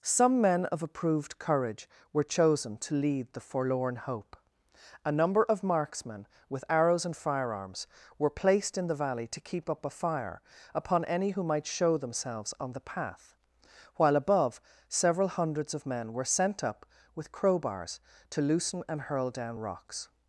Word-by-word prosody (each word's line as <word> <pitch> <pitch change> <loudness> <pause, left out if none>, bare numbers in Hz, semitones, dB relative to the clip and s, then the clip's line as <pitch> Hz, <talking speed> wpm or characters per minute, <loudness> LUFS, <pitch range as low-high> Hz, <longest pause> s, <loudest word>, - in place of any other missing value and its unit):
Some 250 0 +6
men 180 -3 +5
of 175 -2 -3
approved 160 -2 -2
courage 130 -9 -1 0.2
were 150 0 +3
chosen 150 -10 +3
to 150 - -3
lead 140 -3 0
the - - -8
forlorn 130 -1 -1
hope; 120 -4 -8 0.7
a 150 - +1
number 170 +8 +5
of 220 -4 +1
marksmen, 150 - -2 0.2
with 135 -1 -6
arrows 165 +2 +5
and 175 -2 -4
firearms, 120 - -3 0.3
were 150 0 +3
placed 195 +5 +3
in 180 -2 -1
the 165 - 0
valley 130 -5 -3
to 110 - -8
keep 175 -1 -6
up 155 0 -3
a 145 - -3
fire 160 -6 -4 0.3
upon 175 -2 +1
any 180 +5 0
who 195 -1 -2
might 155 -3 0
show 165 +1 +3
themselves 120 -5 -5
on 125 - -6
the 135 - -9
path, - - -8 0.6
while 150 -2 +6
above, 145 - +3 0.3
several 180 +2 +3
hundreds 155 -4 -2
of 150 -2 -7
men 120 -3 -5
were 130 +2 -3
sent 195 +8 +2
up, - - -4 0.3
with 155 -2 -10
crowbars, 135 - 0 0.3
to 150 - -1
loosen 170 +4 +1
and 155 -2 -5
hurl 130 -3 -2
down 115 -2 -7
rocks. 110 -1 -8
150 Hz, 165 wpm, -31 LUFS, 130-175 Hz, 0.7 s, Some